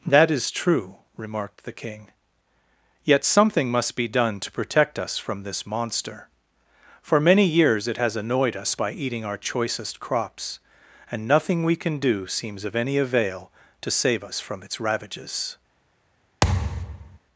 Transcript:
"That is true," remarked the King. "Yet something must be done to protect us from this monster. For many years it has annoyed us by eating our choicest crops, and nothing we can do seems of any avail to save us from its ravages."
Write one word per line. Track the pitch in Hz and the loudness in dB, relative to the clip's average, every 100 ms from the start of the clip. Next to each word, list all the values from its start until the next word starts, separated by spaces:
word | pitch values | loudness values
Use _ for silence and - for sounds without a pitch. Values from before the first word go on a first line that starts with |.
"That | - 139 160 | 6 6 6
is | 147 - | 2 -2
true," | - - 151 95 98 _ | -2 2 0 -2 -18 _
remarked | - 107 107 101 _ | -12 -6 -6 -6 _
the | - | -14
King. | - 117 107 101 _ _ _ _ _ _ _ _ _ | -10 -12 -12 -18 _ _ _ _ _ _ _ _ _
"Yet | - 143 | 2 4
something | - - 214 165 127 | 6 6 6 4 2
must | 123 - | 0 0
be | - 117 | -4 0
done | 123 117 101 | 2 2 0
to | - | -8
protect | - 107 156 147 - | -6 2 2 2 0
us | 90 - | -6 -6
from | - 101 | -6 -6
this | 98 95 | -6 -8
monster. | - 110 117 - - 110 - _ _ _ _ _ - - | -6 -4 -4 -4 -6 -14 -20 _ _ _ _ _ -20 -20
For | - 151 | 2 4
many | 156 190 | 6 6
years | 190 160 156 110 107 | 6 6 6 4 0
it | 113 | -2
has | 120 | -2
annoyed | 107 110 127 131 | -2 -2 0 0
us | 98 104 | -2 -6
by | - 104 | -4 -4
eating | 190 135 117 107 | -4 -6 -4 -6
our | 101 | -8
choicest | - 131 117 - 107 - | -4 -2 -2 -4 -8 -12
crops, | - 127 107 - - - _ _ - - - | -4 -4 -4 -10 -12 -12 _ _ -20 -20 -10
and | 113 110 | -8 2
nothing | 151 - 170 | 2 4 0
we | 165 170 | 2 0
can | 170 151 | -2 0
do | 135 104 92 | 0 0 -2
seems | - 113 101 | -6 -8 -8
of | 101 113 | -4 -2
any | 127 139 | 0 0
avail | 131 123 101 92 92 _ _ _ | 2 2 0 -4 -14 _ _ _
to | - | -4
save | - 135 113 | 0 2 0
us | 98 - | -4 -12
from | - 98 | -8 -10
its | 98 - | -8 -4
ravages." | 110 107 104 - - - - - _ _ _ _ _ _ _ _ - - - - - - - - _ | -2 -2 -4 -14 -10 -8 -8 -12 _ _ _ _ _ _ _ _ 0 2 -2 -6 -10 -14 -16 -20 _